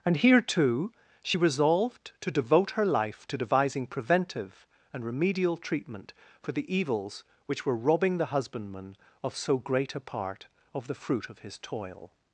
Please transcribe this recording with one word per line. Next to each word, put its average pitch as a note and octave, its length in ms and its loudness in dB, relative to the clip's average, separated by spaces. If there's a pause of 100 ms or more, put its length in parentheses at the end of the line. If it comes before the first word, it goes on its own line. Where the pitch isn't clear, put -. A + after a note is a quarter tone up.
And F3 120 4
here, B3 240 8
too, D3+ 500 2 (300)
she - 160 -4
resolved E3 760 2 (100)
to E3 100 -4
devote D3 400 4
her G#3+ 140 0
life A2 420 -2
to C3 100 -4
devising C3 480 2
preventive B2+ 800 -2 (280)
and A#2 100 -8
remedial E3+ 540 0
treatment - 560 -8 (280)
for D3 100 -8
the D3 220 -4
evils A#2+ 500 -2 (220)
which - 200 -4
were B2+ 100 2
robbing E3 420 2
the D#3+ 80 0
husbandman G2+ 720 -6 (280)
of - 120 -4
so C#3 220 0
great C3 380 -2
a C3+ 40 -6
part G2 480 -8 (260)
of B2+ 140 -8
the C3+ 60 -6
fruit - 360 -2
of G#2 100 -20
his - 180 -14
toil. F#2+ 540 -10 (220)